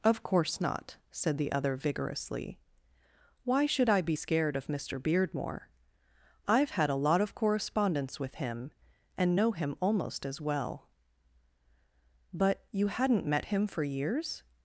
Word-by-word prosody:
"Of 225 +1 +4
course 180 -5 +2
not," - - -3
said 150 - -1
the 150 -1 -1
other 140 -1 +1
vigorously. 145 +2 -4 0.8
"Why 265 +3 +3
should 260 -4 +3
I 205 -3 +6
be 165 -2 0
scared 155 -1 +1
of 135 +1 -4
Mister 140 -2 -4
Beardmore? 175 +7 -1 0.8
I've 260 +7 +5
had 155 -6 +2
a 135 0 0
lot 155 +5 +5
of 205 0 0
correspondence 205 - 0
with 135 -1 -5
him, 125 -1 -5 0.4
and 180 -1 +3
know 220 +4 +4
him 150 -6 -3
almost 190 -5 0
as 135 +2 -5
well" 145 -4 -3 1.4
"But 195 0 +1
you 200 0 +1
hadn't 240 +1 +2
met 150 0 +1
him 205 0 +1
for 160 -6 -2
years?" 150 - -2
165 Hz, 150 wpm, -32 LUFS, 145-210 Hz, 1.4 s, I